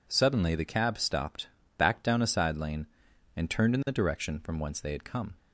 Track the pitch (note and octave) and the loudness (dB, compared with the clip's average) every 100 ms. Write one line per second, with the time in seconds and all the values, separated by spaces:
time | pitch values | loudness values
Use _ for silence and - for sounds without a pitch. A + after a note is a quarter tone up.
0 | _ - C3 C3 E2+ E2 D#2+ A2 A#2 A2 | _ 2 2 4 2 0 0 0 0 0
1 | - D2 D2 - - _ _ - D#2+ - | -2 -2 -4 -8 -16 _ _ 2 2 4
2 | - A#2 A2+ - E2 D2+ D2+ D2+ D2+ _ | 0 2 2 2 0 0 -4 -4 -6 _
3 | _ _ _ - E2+ - A2+ B2+ C#3 B2+ | _ _ _ -6 -4 2 2 2 0 0
4 | F2+ D2 - D#2 - D#2+ D2+ D2 D2 C#2+ | 0 0 -6 -6 -4 -4 -4 -4 -6 -6
5 | - B2+ G#2+ F2+ _ | -6 -8 -8 -12 _